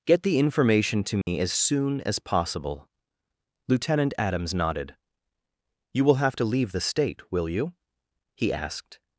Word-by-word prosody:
Get 170 +2 +5
the 195 -8 +2
information 115 -8 +3
to 105 - -2
me 90 -2 -2
as 90 -1 0
soon 140 -1 +2
as 105 -3 -2
possible." 75 -4 -3 0.8
Lieutenant 140 +2 +2
Adams 90 -5 -2
nodded. 80 -3 -3 1.0
"You 135 - +3
will 145 +1 +7
have 135 -1 0
to 120 - 0
leave 120 -2 0
the 95 - -3
state, - - -1
will 85 -2 -1
you?" 125 - -3 0.6
he - - -1
asked. - - -8
110 Hz, 150 wpm, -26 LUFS, 90-140 Hz, 1.0 s, will